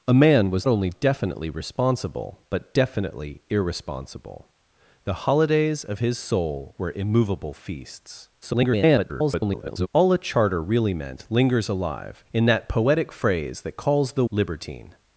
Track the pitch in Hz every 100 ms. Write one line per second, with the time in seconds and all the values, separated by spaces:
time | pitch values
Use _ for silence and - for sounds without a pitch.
0 | - 127 156 139 98 92 135 110 95 87
1 | 135 135 98 58 80 73 - - 127 123
2 | 87 62 50 - _ 92 - - 127 -
3 | 95 - 76 71 _ 104 90 82 - 67
4 | 65 - 52 50 - _ _ _ _ _
5 | - 90 - 143 156 156 156 151 - 101
6 | 120 120 - 101 82 71 67 - 87 -
7 | 101 113 104 90 76 69 - 76 64 -
8 | - - - _ - 117 123 110 160 135
9 | 92 69 151 90 104 95 - - 92 151
10 | 185 180 - 123 104 90 80 117 110 85
11 | 69 65 - 113 131 120 104 95 85 64
12 | 50 - _ 113 117 107 - 123 117 156
13 | 147 - 113 87 71 - 80 - - 143
14 | 135 - 120 104 98 78 - 64 52 -
15 | _